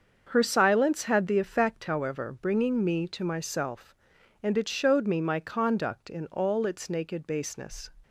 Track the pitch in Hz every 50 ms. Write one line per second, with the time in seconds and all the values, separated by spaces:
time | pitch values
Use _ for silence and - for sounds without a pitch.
0 | _ _ _ _ _ - - 240 233 - - 233 190 196 202 220 262 311 302 -
1 | - 226 240 208 190 180 202 196 190 - - 240 226 220 - _ - - 156 151
2 | 139 131 135 135 120 117 131 127 - 185 202 220 240 254 254 240 202 180 170 165
3 | 170 175 - - 190 170 165 165 156 - - 165 143 131 120 - - - _ _
4 | _ _ _ _ _ _ _ _ - 208 208 226 220 - - - - 269 269 285
5 | 220 208 175 165 160 160 156 160 160 - - 226 226 226 233 208 156 117 - _
6 | _ - - 165 160 - - - 185 196 208 226 226 202 180 - - - 175 165
7 | 160 - 180 165 156 - 156 151 143 - - - 139 - - - - - - -
8 | - _